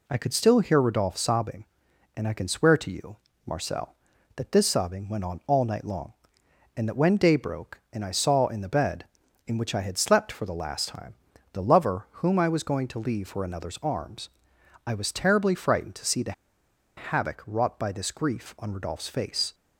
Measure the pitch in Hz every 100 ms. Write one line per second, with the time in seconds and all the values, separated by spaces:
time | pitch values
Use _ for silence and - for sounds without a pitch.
0 | _ 123 123 - 220 247 - 151 123 110
1 | 95 - - 113 107 101 - _ _ _
2 | _ - 110 107 92 - 160 156 - 85
3 | - 113 _ _ - 85 - - - _
4 | _ _ _ - 127 - 208 - 90 95
5 | 101 107 90 87 - 139 117 104 - 92
6 | - _ _ _ _ _ _ - 110 120
7 | 160 202 175 151 85 80 - - _ 113
8 | 98 95 - 139 127 110 92 143 117 85
9 | - _ _ _ - 113 117 107 98 92
10 | - 208 - - 95 85 78 71 - -
11 | - - _ - _ 98 95 175 127 92
12 | - - 170 190 170 160 - 139 127 117
13 | 117 110 95 98 92 90 85 - 156 107
14 | 67 110 - _ _ _ _ - - 110
15 | 104 - 180 208 196 185 - 107 - -
16 | - 127 113 - _ _ _ _ _ -
17 | - 151 80 - - 107 120 _ 107 98
18 | 90 - 156 107 - - 107 95 92 80
19 | - - - - - _ _